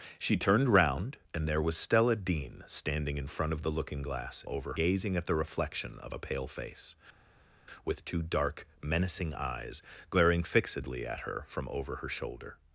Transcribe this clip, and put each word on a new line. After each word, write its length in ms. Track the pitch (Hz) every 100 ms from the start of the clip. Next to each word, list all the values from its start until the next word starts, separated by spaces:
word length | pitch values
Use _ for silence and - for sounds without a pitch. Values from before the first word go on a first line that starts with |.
| - -
She 200 | - 101
turned 320 | - 107 135
round, 480 | 98 78 69 113 - _
and 140 | 80 78
there 140 | 78
was 160 | 80 -
Stella 380 | - 113 120
Dean 480 | 110 90 80 64 50
standing 520 | - - - 76 71 71
in 100 | 71
front 260 | - 78
of 80 | 78
the 100 | 78
looking 300 | 78 73 71
glass 420 | 69 64 62 - -
over 280 | 69 67
gazing 400 | 67 85 98 101
at 100 | 90
the 100 | 82
reflection 640 | 80 78 - 73 - 57 52
of 140 | -
a 80 | 62
pale 280 | - 67 65
face, 480 | - 57 - - - - - - - _ _ - -
with 200 | - 78
two 180 | - 85
dark 460 | 80 80 73 - - -
menacing 520 | 76 82 90 - 82
eyes 480 | 73 69 60 57 57 - - -
glaring 340 | 92 85 85
fixedly 600 | 85 117 - - 67 62 58
at 140 | 53
her 240 | 50 50 -
from 220 | - 67
over 280 | 71 67 65
her 120 | -
shoulder. 500 | - 60 58 58 - _